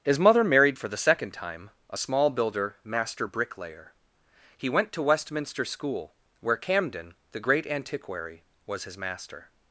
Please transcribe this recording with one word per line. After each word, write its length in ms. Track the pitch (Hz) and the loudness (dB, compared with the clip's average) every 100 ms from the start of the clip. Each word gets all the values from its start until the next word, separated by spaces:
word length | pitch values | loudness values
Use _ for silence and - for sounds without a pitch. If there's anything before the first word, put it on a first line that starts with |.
His 140 | - 139 | 2 6
mother 260 | 196 226 | 8 8
married 360 | 214 135 143 131 | 6 8 6 4
for 80 | 104 | -6
the 100 | 101 | 0
second 340 | - - 104 | 2 2 -2
time 380 | - 87 82 101 _ _ | -8 -10 -10 -16 _ _
a 80 | |
small 360 | - - 135 147 | -10 -2 2 2
builder 460 | 123 113 101 101 - | 2 0 0 -4 -6
master 420 | 107 113 113 - | -6 -4 -4 -4
bricklayer. 680 | 104 113 117 - 87 80 78 _ _ _ _ _ - | -6 -4 -6 -6 -12 -12 -20 _ _ _ _ _ -20
He 140 | _ 131 | _ -2
went 240 | 147 214 | 0 -2
to 80 | - | -2
Westminster 640 | 143 156 - 151 143 - | 2 2 0 -8 -6 -6
school, 480 | 120 - 147 107 78 _ _ _ | -6 -4 -4 -4 -8 _ _ _
where 160 | 117 113 | -2 -2
Camden, 580 | - 190 165 90 85 - _ | 0 0 0 -6 -12 -20 _
the 100 | 110 | -6
great 240 | 117 147 | 0 0
antiquary, 800 | 151 147 131 - - 90 82 82 _ _ - | 0 -6 -6 -10 -8 -8 -8 -12 _ _ -8
was 180 | 98 | -8
his 120 | - 92 | -8 -8
master. 540 | 95 92 - 76 - _ _ | -8 -8 -12 -16 -18 _ _